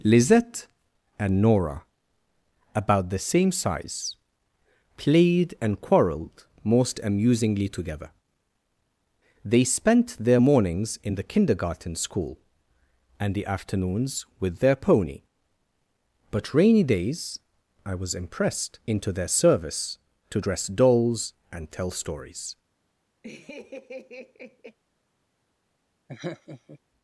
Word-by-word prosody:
Lisette 225 Hz, -, +5 dB, 0.5 s
and 100 Hz, -1 st, +1 dB
Nora, 95 Hz, -10 st, +2 dB, 0.9 s
about 100 Hz, -3 st, 0 dB
the 95 Hz, -, -3 dB
same 180 Hz, -, +2 dB
size, 185 Hz, +1 st, -4 dB, 0.8 s
played 175 Hz, +3 st, +4 dB
and 105 Hz, -4 st, -2 dB
quarreled -, -, 0 dB, 0.2 s
most 125 Hz, +3 st, +2 dB
amusingly 105 Hz, -1 st, +1 dB
together. 85 Hz, -6 st, -10 dB, 1.4 s
They 120 Hz, +1 st, +4 dB
spent 230 Hz, -, +2 dB
their 120 Hz, +2 st, +4 dB
mornings 110 Hz, -, +2 dB
in 100 Hz, -2 st, -4 dB
the 95 Hz, -, -7 dB
kindergarten 90 Hz, -, -1 dB
school, -, -, -5 dB, 0.8 s
and 100 Hz, -1 st, -3 dB
the 100 Hz, -, -4 dB
afternoons 100 Hz, +7 st, -4 dB
with 95 Hz, -1 st, -5 dB
their 135 Hz, +1 st, +4 dB
pony, -, -, +1 dB, 1.1 s
but -, -, -5 dB
rainy 205 Hz, +7 st, +6 dB
days 110 Hz, -, -3 dB, 0.5 s
I 95 Hz, -, -7 dB
was 95 Hz, +1 st, -5 dB
impressed 90 Hz, -2 st, -4 dB
into 105 Hz, -2 st, -3 dB
their -, -, -6 dB
service -, -, +2 dB, 0.3 s
to -, -, -3 dB
dress -, -, -3 dB
dolls 120 Hz, +1 st, +2 dB, 0.2 s
and 80 Hz, -2 st, -13 dB
tell 90 Hz, -1 st, -7 dB
stories. 90 Hz, -, -9 dB
110 Hz, 95 wpm, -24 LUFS, 95-130 Hz, 1.4 s, rainy